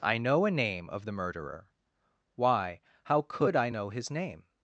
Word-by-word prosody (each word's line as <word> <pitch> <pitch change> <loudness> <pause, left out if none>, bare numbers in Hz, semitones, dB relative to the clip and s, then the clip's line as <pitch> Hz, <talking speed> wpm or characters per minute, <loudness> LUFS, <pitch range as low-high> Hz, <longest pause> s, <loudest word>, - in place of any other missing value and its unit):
I 110 +2 +3
know 140 - +4
a 210 - +3
name 105 - 0
of 100 0 -8
the 110 - -6
murderer? 90 -6 -7 0.7
Why, 115 -9 +2 0.2
how 145 +1 +3
could 150 - +1
I 120 - +4
know 105 -4 -5
his 125 +4 -6
name? 155 - -6
115 Hz, 180 wpm, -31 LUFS, 95-135 Hz, 0.7 s, know